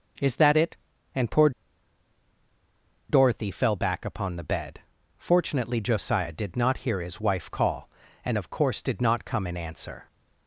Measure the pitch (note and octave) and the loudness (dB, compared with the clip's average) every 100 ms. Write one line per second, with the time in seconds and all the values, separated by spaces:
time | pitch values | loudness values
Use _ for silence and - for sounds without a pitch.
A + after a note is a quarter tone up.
0 | _ - C#3 - D3+ D3+ E3+ - _ _ | _ -2 -2 4 4 6 0 -4 _ _
1 | _ C3+ A#2+ - D3+ - _ _ _ _ | _ -2 0 4 4 2 _ _ _ _
2 | _ _ _ _ _ _ _ _ _ _ | _ _ _ _ _ _ _ _ _ _
3 | _ C#3 C3 - G#2 - A#2+ G2 G2 F#2 | _ 4 4 2 -6 0 0 0 -2 -2
4 | G#2 - F#2+ F2 D#2+ F2+ D2+ - _ _ | -6 -4 -4 -4 -4 -4 -4 -14 _ _
5 | _ _ - F3 - C#3+ A#2+ A#2+ G#2+ G#2+ | _ _ 2 2 2 -2 -2 -2 0 -2
6 | - G#2 D2 D#2 G2+ A#2+ B2 C3 C3+ G2 | 0 -2 -2 -6 -6 0 0 0 -2 -4
7 | E2+ - G#2+ F#2+ - - G#2+ C#2 - _ | -4 -2 -2 -2 -4 -2 -2 -2 -12 _
8 | - _ - G#2+ F2+ - C#3 - - G2 | -20 _ -4 -4 -4 -2 -2 0 -6 -2
9 | A#2+ A#2 - A#2 F#2 F2 E2 E2 - C2 | 0 0 -2 -4 -2 -4 -6 -8 -10 -12
10 | - _ _ _ | -18 _ _ _